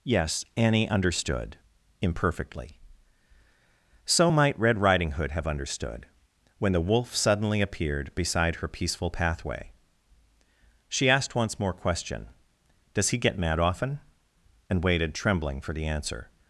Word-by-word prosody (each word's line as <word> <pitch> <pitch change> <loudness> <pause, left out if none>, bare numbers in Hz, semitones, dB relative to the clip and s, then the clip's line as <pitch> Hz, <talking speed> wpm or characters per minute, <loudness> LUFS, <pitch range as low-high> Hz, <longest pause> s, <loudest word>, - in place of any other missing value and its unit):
Yes, 80 -1 +1
Annie 110 -1 +4
understood, 90 - -1 0.4
imperfectly. 75 -2 -3 1.2
So 170 -1 +6
might 145 -3 +4
Red 115 0 +4
Riding 95 -5 +4
Hood 70 0 -4
have 80 -1 -4
understood 75 -3 -6 0.5
when 100 - +1
the 85 - +2
wolf 115 +8 0
suddenly 105 -1 +3
appeared 75 -8 -4
beside 85 -2 +1
her - - -6
peaceful 85 0 -3
pathway. 85 0 -4 1.2
She 135 - +2
asked 135 +1 +4
once 115 -3 -1
more 100 -3 -1
question, 90 -2 -4 0.7
"Does - - +3
he 125 - 0
get 120 -4 +1
mad 80 -2 0
often?" 95 +12 0 0.7
and 90 -2 0
waited, 85 -4 +2
trembling, 80 -10 -1
for 85 - -8
the 80 +1 -5
answer. 75 -1 -5
90 Hz, 130 wpm, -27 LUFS, 80-110 Hz, 1.2 s, So